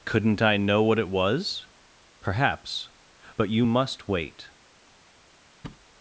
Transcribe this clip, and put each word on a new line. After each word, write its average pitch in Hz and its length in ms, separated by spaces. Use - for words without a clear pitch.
"Couldn't 107 380
I 107 160
know 101 240
what 110 160
it 101 120
was?" 98 580
"Perhaps. 101 680
But 104 140
you 113 160
must 123 440
wait." 85 420